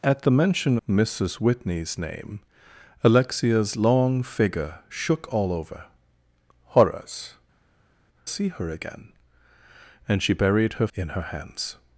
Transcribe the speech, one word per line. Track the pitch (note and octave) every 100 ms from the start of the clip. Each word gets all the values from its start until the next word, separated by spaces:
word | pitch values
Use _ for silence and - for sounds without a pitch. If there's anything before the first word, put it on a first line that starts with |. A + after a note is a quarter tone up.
At | C#3 C#3
the | C#3+
mention | B2+ F#3+ F3+ D3+ A#2 -
Missus | G2 A2 - F#2 -
Whitney's | A2 B2 - E2+ D#2+ -
name, | D#2+ D#2+ - G#2 _ _ _ - - _
Alexia's | A#2 A#2+ C3 - A#2+ A2+ G#2 A#2
long | A2 B2+ B2+ B2+
figure | B2+ - G#2 E2+ D#2 D#2+ _
shook | - - D#3 -
all | A#2 F#2+
over. | E2+ D#2+ - - _ _ _ _ _ _ _ _
"Horrors! | B2+ G2+ - - - - - _ _ _ _ _ _ _ _
see | - - G3+
her | - E2+
again!" | D#2+ - - - _ _ _ _ _ _ - - _ -
and | G2+
she | -
buried | F2+ G2 G#2 A2 -
her | A2+
in | - E2 F#2
her | E2
hands. | D#2+ - - - - _